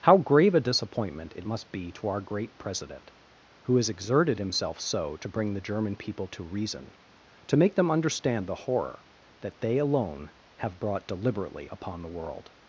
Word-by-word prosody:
How 180 +3 +11
grave 170 +3 +7
a - - +9
disappointment 110 - -1
it - - -11
must 110 +1 -6
be 90 -3 -7
to 105 - -7
our 100 +1 -1
great 105 +3 -7
President, - - -7 0.5
who 125 0 +4
has 120 -3 +4
exerted 125 - +3
himself 95 -3 -1
so - - -2
to - - -9
bring 105 -2 -2
the 100 - -5
German 105 +1 -2
people 100 -2 -7
to 95 - -11
reason, 100 +5 -5 0.6
to 140 - +4
make 185 +6 +7
them 185 -3 +4
understand 155 -9 +1
the - - -5
horror - - -3 0.4
that - - -10
they 115 +4 +2
alone 110 - 0 0.3
have 90 - -6
brought 100 -3 -3
deliberately 100 0 -4
upon 85 - -10
the 85 - -10
world! 85 0 -10
105 Hz, 180 wpm, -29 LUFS, 95-135 Hz, 0.6 s, How